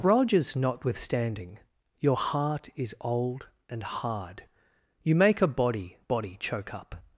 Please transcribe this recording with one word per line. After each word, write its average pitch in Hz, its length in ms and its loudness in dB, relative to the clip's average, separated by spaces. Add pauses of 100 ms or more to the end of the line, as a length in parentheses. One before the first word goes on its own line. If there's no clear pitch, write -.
ROGERS, 208 520 4
Notwithstanding 117 1040 -2 (400)
your 139 180 4
heart 147 580 -2
is 120 260 -6
"old 123 480 -2 (200)
and 113 140 -8
hard," 98 640 -6 (580)
you 160 100 4
make 202 300 6
a 175 40 4
body 120 600 -2
body 107 320 -2
choke - 340 -6
up. - 300 -14 (140)